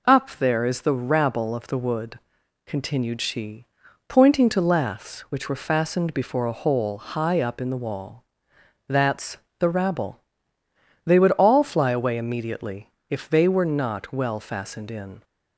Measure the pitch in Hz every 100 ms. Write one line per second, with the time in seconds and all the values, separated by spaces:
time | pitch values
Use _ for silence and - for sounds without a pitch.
0 | - 262 - - 131 117 120 123 151 131
1 | 123 156 143 117 110 120 - 131 123 117
2 | 113 - _ _ _ _ - 147 - 139
3 | 117 117 - - 107 110 - _ - _
4 | _ 262 269 277 240 196 175 170 123 98
5 | - - - 135 - 135 - 156 160 180
6 | 170 143 - 131 120 113 160 135 107 101
7 | - 160 160 180 123 - 127 127 117 98
8 | 95 117 _ _ _ _ _ _ - 135
9 | 139 - - - _ _ 175 180 190 156
10 | 104 - _ _ _ _ _ _ _ _
11 | - 180 190 - 196 269 294 165 131 123
12 | 123 117 117 120 113 110 110 98 - _
13 | _ 139 - 156 175 185 175 147 127 101
14 | - 131 123 107 - 101 98 - 107 110
15 | 98 98 _ _ _